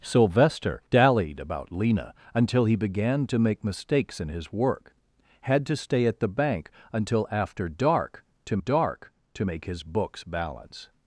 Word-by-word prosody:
Sylvester 120 - +4
dallied 120 - +5
about - - -8
Lena 105 +3 0 0.2
until 120 +1 +3
he 110 +1 +4
began 110 +6 0
to 125 - -1
make 115 -2 +2
mistakes 115 - -1
in 85 - -6
his 80 -1 -9
work; - - -2 0.5
had 135 +2 +2
to 155 - 0
stay 125 -4 +1
at 115 - -1
the 115 - +1
bank 110 - -2 0.2
until 110 0 0
after 105 -3 -3
dark 75 - 0 0.2
to - - -2
dark - - -1 0.2
to - - -3
make 80 -1 -5
his 90 -4 -7
books 80 - -4
balance. 85 -3 -8
110 Hz, 155 wpm, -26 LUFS, 90-125 Hz, 0.5 s, dallied